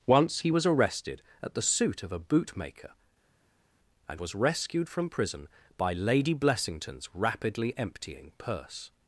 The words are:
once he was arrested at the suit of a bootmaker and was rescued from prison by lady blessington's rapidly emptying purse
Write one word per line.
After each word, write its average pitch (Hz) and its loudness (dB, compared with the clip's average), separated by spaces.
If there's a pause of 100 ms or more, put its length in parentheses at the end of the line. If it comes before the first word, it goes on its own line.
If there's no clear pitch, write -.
once 143 6
he 165 2
was 160 2
arrested 123 2 (220)
at - -8
the 113 -2
suit - 0
of 92 -8
a 87 -4
bootmaker - -2 (1160)
and 80 -10
was 87 -6
rescued 160 0
from 175 -4
prison 85 -4 (300)
by 90 0
lady 127 2
blessington's 123 -2
rapidly 110 -2
emptying - -8
purse - -8 (160)